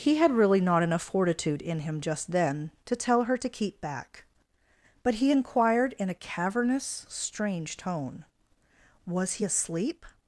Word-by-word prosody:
He 295 0 +4
had 330 +2 +6
really 205 -5 +6
not 175 -2 +4
enough 170 0 +1
fortitude 170 -5 0
in 165 -2 -4
him 155 0 -5
just 155 +2 -4
then 155 -3 0
to 245 - -1
tell 240 0 +3
her 255 +1 +1
to 255 - -4
keep 220 -6 -5
back. - - -9 0.8
But 250 -2 +1
he 275 +1 +5
inquired 250 -2 +3
in 195 -2 -2
a 180 - -5
cavernous, 240 +11 -2
strange 180 -7 -4
tone: 155 -9 -7 0.8
"Was 185 +1 -1
he 215 - -2
asleep?" 205 - -1
190 Hz, 160 wpm, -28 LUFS, 170-245 Hz, 0.8 s, had